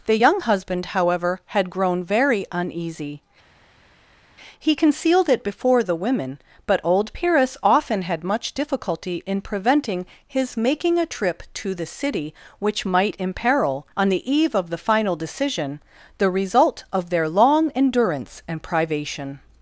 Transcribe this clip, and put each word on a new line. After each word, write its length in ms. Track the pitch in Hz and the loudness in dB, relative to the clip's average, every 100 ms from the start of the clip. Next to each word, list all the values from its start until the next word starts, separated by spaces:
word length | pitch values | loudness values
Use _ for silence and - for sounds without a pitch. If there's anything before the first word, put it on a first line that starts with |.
| - | 0
The 100 | |
young 240 | 220 240 381 | 4 4 2
husband, 480 | 233 196 - 180 180 196 | 0 -2 0 -6 -4 0
however, 440 | 175 175 175 185 _ | 0 0 -2 -4 _
had 220 | 214 185 | -2 -2
grown 360 | 185 190 180 | 0 0 0
very 420 | 175 208 277 214 - | 0 0 2 0 -2
uneasy. 680 | 175 180 175 170 160 147 147 _ _ _ _ _ _ _ _ _ _ _ - - - | -4 -4 -4 -8 -6 -10 -10 _ _ _ _ _ _ _ _ _ _ _ -20 -20 -4
He 160 | 302 | -2
concealed 540 | 294 311 277 320 359 349 | 4 4 4 4 4 4
it 160 | 247 | 0
before 400 | 202 - 254 247 | 0 -2 2 2
the 120 | 185 165 | 2 -2
women, 440 | 202 254 131 139 _ - - | 0 -2 -4 -10 _ -14 -2
but 140 | 196 | 0
old 300 | 170 185 214 | 2 2 0
Pyrrhus 460 | - 349 320 262 - | -2 0 2 2 0
often 400 | 196 269 - 208 | 4 4 2 -4
had 200 | 175 160 | -2 -4
much 300 | 175 220 - | -2 -4 -6
difficulty 720 | - 294 208 - 165 190 175 | -6 -4 -4 -4 -6 -6 -8
in 160 | - 196 | -4 -6
preventing 640 | - 202 202 294 285 180 180 - _ | -4 -2 2 2 0 -6 -8 -16 _
his 280 | 269 262 | -4 -2
making 440 | - 233 294 349 339 | -2 0 0 0 0
a 80 | 330 | -2
trip 340 | - 190 165 - | -2 -2 -4 -12
to 180 | - 196 | -8 -6
the 120 | 180 160 | -6 -8
city 460 | - 285 208 151 - - - | -4 -4 -4 -8 -12 -20 -4
which 260 | 208 208 | -4 -2
might 300 | 196 185 202 - | 0 2 0 -2
imperil, 680 | 185 185 240 277 156 135 - - | -6 -2 0 2 0 -2 -6 -2
on 120 | 196 | 0
the 220 | 190 - | 0 0
eve 220 | 294 311 | 0 2
of 160 | 208 170 | 0 -2
the 80 | 165 | -6
final 380 | - 220 214 | 0 0 0
decision, 680 | 165 160 - 277 214 139 147 _ - - - | -2 -6 -4 -4 -2 -6 -8 _ -20 -20 -2
the 100 | 196 | 0
result 540 | 185 190 240 311 - - | 0 2 4 4 0 -6
of 160 | 190 175 | -6 -2
their 180 | 175 156 | -2 0
long 440 | 180 247 302 320 | 4 4 4 2
endurance 720 | 254 269 247 220 143 117 - - | 2 2 2 0 -2 -8 -14 -8
and 140 | 160 | -8
privation. 800 | - 165 165 151 147 - 139 139 - _ | -2 -2 0 -2 -4 -8 -10 -12 -18 _